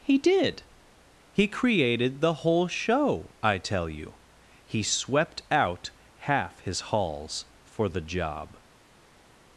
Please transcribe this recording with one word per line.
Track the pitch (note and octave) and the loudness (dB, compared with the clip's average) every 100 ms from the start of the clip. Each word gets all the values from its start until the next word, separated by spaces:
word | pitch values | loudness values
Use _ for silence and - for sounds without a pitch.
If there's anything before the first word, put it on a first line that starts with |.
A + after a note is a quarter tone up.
He | - C#4 | 2 4
did! | E4+ F#4+ A2 - - - - - - - - | 4 4 2 -2 -20 -20 -20 -20 -20 -20 -4
He | - G#3 | 0 0
created | - B3 G#3 B2 A#2+ B2 C#3 | 2 2 4 4 2 0 2
the | D#3+ D#3 | 0 2
whole | E3 E3 F3+ | 2 2 0
show, | - - B3 C#4 F#2+ F2+ - | -2 0 2 2 -2 -6 -2
I | A2 G2 | 0 0
tell | - G2 E2 | -2 -2 -2
you. | D2+ D2+ - - - - - | -6 -12 -16 -20 -20 -20 -20
He | - A2+ | -6 -4
swept | G2+ - - C#3 E3 - - | -2 -2 0 0 0 -6 -2
out | D3+ G2+ F2+ - - - - - | 0 2 -2 -12 -18 -20 -10 -2
half | C#3 F2+ - | -2 -2 -8
his | - F2+ - | -8 -8 -2
Halls | A2 F2+ D2 D#2 - - - | -2 -2 -6 -10 -12 -12 -20
for | - - G2+ | -18 -4 -2
the | E2 | -2
job. | D#2+ F2+ D#2+ D2+ D2+ - - _ _ - - - - - _ | -6 -4 -4 -6 -12 -18 -20 _ _ -20 -20 -20 -20 -20 _